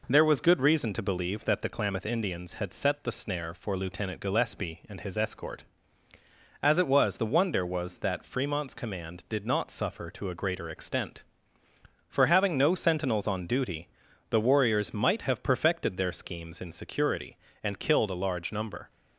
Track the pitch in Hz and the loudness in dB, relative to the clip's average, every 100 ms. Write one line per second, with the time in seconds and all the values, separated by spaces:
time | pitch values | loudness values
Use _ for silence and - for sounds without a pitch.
0 | - 139 156 147 165 170 139 156 113 98 | 6 6 6 4 4 6 4 4 0 -2
1 | 101 90 90 104 - 104 101 - 104 98 | 0 0 -2 -2 0 0 -2 -2 -2 -2
2 | 110 117 104 87 87 - 98 - 143 147 | -2 -2 -2 -4 -8 -6 -4 0 0 0
3 | 127 - - 90 82 85 - 95 95 - | -4 -4 -4 -4 -4 -6 -4 -2 -2 -4
4 | 98 82 98 104 120 - 85 80 - 98 | -6 -4 0 0 0 -4 -6 -8 -12 -10
5 | 101 92 110 - 73 - - _ _ _ | -6 -2 -4 -4 -10 -10 -16 _ _ _
6 | _ - _ _ _ - 143 156 151 139 | _ -20 _ _ _ -2 2 2 4 4
7 | 110 - 110 143 190 107 90 90 90 - | 4 0 0 2 2 0 0 -2 -4 -4
8 | 101 90 - 127 143 147 139 - 113 92 | -2 -2 -4 -4 -2 -2 -4 -6 -6 -6
9 | 82 87 - 107 104 151 - - 95 - | -8 -12 -6 -4 0 -2 -2 -4 -4 -4
10 | 85 - 98 87 98 90 85 80 - 131 | -12 -6 -6 -2 -4 -4 -6 -8 -4 -4
11 | 101 - _ _ _ _ _ _ - _ | -4 -10 _ _ _ _ _ _ -20 _
12 | _ - 131 180 190 147 147 185 170 160 | _ 2 6 6 4 4 2 4 2 2
13 | 135 110 104 95 87 131 123 78 - _ | 2 0 2 -2 0 0 0 -4 -10 _
14 | _ _ _ 113 113 143 123 107 104 104 | _ _ _ 2 4 4 4 2 0 0
15 | 123 214 - 127 - 127 160 175 117 90 | 0 2 -2 -2 0 2 2 0 -4 -2
16 | 92 - - 85 82 80 90 - 87 - | -2 -2 -8 -10 -8 -8 -8 -8 -6 -2
17 | 147 87 64 - _ _ 104 101 - 151 | 0 -2 -6 -16 _ _ -6 -4 2 2
18 | 104 90 95 87 - 107 110 - - _ | 2 0 -2 -2 -4 -4 -4 -8 -14 _
19 | _ | _